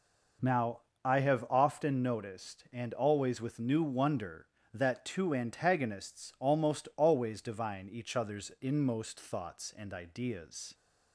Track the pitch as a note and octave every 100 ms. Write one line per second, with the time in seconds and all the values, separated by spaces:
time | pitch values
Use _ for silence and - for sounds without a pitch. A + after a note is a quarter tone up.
0 | _ _ _ _ C3 B2 A#2 A#2 _ _
1 | C3 C3+ C3+ B2+ A#2 B2+ C#3+ - D3+ C3+
2 | B2+ A#2 G2+ F#2 - - - B2 A#2+ A2+
3 | C3+ D3+ B2+ A2+ A2+ - A#2 D3+ D#3 B2+
4 | C#3+ C#3 F#2+ D#2+ - _ _ G#2 C3+ A#2+
5 | - - F#3+ C3+ A#2 - E3 F#3 A#2+ G2
6 | - - - _ C3 D#3 D3+ D3 - -
7 | D#3 C#3+ A#2 G#2 - G#2+ A2 G2 G2 A#2
8 | - B2 G#2 G#2 - - C3 D3 C3+ A2+
9 | A2 - - G#2+ E2+ - - - G2+ F#2+
10 | F2 A2+ B2 F#2+ D#2 - - - _ _
11 | _